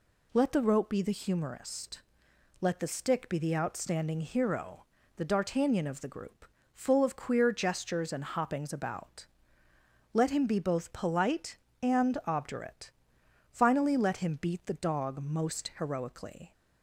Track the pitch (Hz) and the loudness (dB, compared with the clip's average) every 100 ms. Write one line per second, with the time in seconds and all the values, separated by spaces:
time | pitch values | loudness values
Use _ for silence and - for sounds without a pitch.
0 | _ _ _ 226 269 294 220 214 208 202 | _ _ _ 2 4 4 4 4 4 0
1 | 190 208 - 180 147 123 - - - - | 0 -2 -2 -2 -2 -8 -12 -12 -12 -16
2 | _ _ _ _ _ _ 180 175 165 - | _ _ _ _ _ _ -2 0 -6 -4
3 | - 247 - 170 160 160 170 - - 160 | 2 2 2 -2 0 0 -2 -4 -4 -2
4 | 156 160 156 247 240 139 92 90 _ _ | -2 -4 -2 0 0 -2 -6 -16 _ _
5 | _ - 160 202 196 262 285 208 147 135 | _ -8 0 2 2 0 2 2 0 -6
6 | 139 - - _ - _ _ - - 269 | -10 -10 -14 _ -20 _ _ -8 4 6
7 | 269 - - 240 240 220 180 180 - 170 | 4 0 0 4 4 4 -2 -2 -4 -4
8 | 165 143 143 - 156 143 147 143 127 104 | -2 -6 -4 -4 -4 -4 -6 -6 -6 -8
9 | - - - _ _ _ _ _ _ _ | -12 -20 -20 _ _ _ _ _ _ _
10 | _ 220 262 285 247 208 185 170 - - | _ 2 4 4 2 2 2 0 -2 -4
11 | 175 170 190 330 - - _ _ 247 254 | 0 2 2 0 -6 -16 _ _ 0 2
12 | 254 254 - 156 143 135 - - - _ | 2 0 -2 -4 -4 -10 -10 -14 -20 _
13 | _ _ _ _ _ - 240 269 285 277 | _ _ _ _ _ 2 4 4 2 2
14 | 196 180 175 147 175 180 - 170 170 151 | 2 2 -2 -2 -2 -4 -6 -4 -2 -2
15 | 135 135 139 160 160 - - - 147 135 | -4 -6 -4 -2 -2 -4 -10 -8 -4 -4
16 | 123 - - - 170 _ _ _ | -6 -10 -14 -14 -20 _ _ _